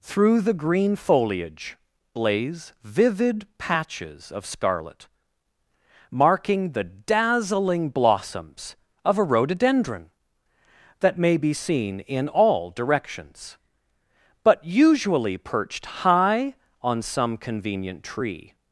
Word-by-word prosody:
Through 215 +3 +3
the 230 +3 +1
green 185 +5 +1
foliage 90 - -1 0.4
blaze 115 +10 -3
vivid 215 - +1
patches 160 - -5
of - - -10
scarlet, - - -4 1.0
marking 190 +7 +2
the 115 - -4
dazzling 195 - 0
blossoms 100 - -1 0.3
of 205 +1 +2
a - - +5
rhododendron 180 - +1 0.9
that 185 -1 +2
may 170 -1 +4
be 155 -2 0
seen 115 - -3
in 135 +4 -4
all 150 - +3
directions, 120 - -4 0.9
but - - +5
usually 195 - +3
perched - - -6
high 200 +9 +2 0.3
on 120 -2 -2
some 120 -1 -2
convenient 105 -6 -7
tree. - - -8
155 Hz, 100 wpm, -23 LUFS, -, 1.0 s, a